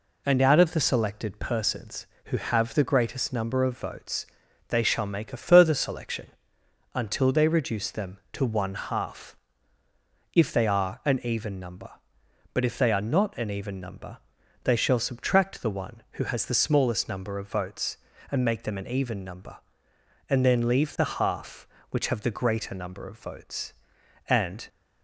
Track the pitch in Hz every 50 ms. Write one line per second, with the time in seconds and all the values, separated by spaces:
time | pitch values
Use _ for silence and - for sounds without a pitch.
0 | _ _ _ _ _ 143 135 127 131 131 147 160 180 165 - 160 - - 139 117
1 | 110 104 104 - - 104 - - - - 127 110 104 - - - - - - -
2 | - _ _ _ _ - 131 117 - - - 113 117 117 - 151 139 - 147 127
3 | 120 113 - 123 - - 127 120 113 113 127 131 131 131 123 - - 90 - -
4 | _ - - - - _ _ _ _ _ _ _ _ _ - 120 113 - - -
5 | 107 101 101 101 110 - - - - - 175 180 175 160 147 - - - 92 -
6 | - - - - - - _ _ _ _ _ _ _ _ _ _ _ _ _ 131
7 | 113 101 - - 131 131 131 151 156 160 160 165 135 - 113 104 - - - -
8 | 98 90 92 _ _ _ - - 139 117 107 107 98 95 95 95 - - 123 107
9 | 95 - - - - - - _ _ _ _ _ _ _ _ _ _ _ _ _
10 | _ _ _ _ _ _ _ 175 151 - - 127 113 107 101 98 95 92 98 -
11 | _ 151 135 127 - 123 117 110 110 107 98 95 92 90 90 92 101 - - -
12 | _ _ _ _ _ _ _ _ _ _ _ 127 123 120 - - 131 117 107 98
13 | 104 110 135 180 214 196 - - 117 104 101 101 101 104 98 95 90 92 95 90
14 | 90 87 - - _ _ _ _ _ _ _ _ _ - 123 117 - - 131 117
15 | - - 120 - - - - 190 185 - - - - 113 98 98 92 92 - 117
16 | - _ - - 127 - 127 117 - - 123 - - - 147 147 135 120 113 -
17 | - - 104 95 95 104 98 101 98 - - 107 95 92 - - - - - _
18 | _ _ _ - - - 143 131 127 120 117 113 - 110 104 98 95 - 123 135
19 | 135 120 110 98 95 92 90 92 - - - - _ _ _ _ _ _ _ _
20 | _ _ _ _ _ _ 143 131 127 127 123 120 120 120 123 135 151 147 - -
21 | 127 - - - 110 98 92 92 - - - - - _ _ - _ _ - -
22 | - - 127 107 - 120 107 - 123 117 110 110 - - - 92 90 90 92 -
23 | - 92 113 - - - - - - _ - - - - _ _ _ _ _ _
24 | _ _ _ _ _ - 131 113 95 87 92 107 - - _ _ _ _ _ _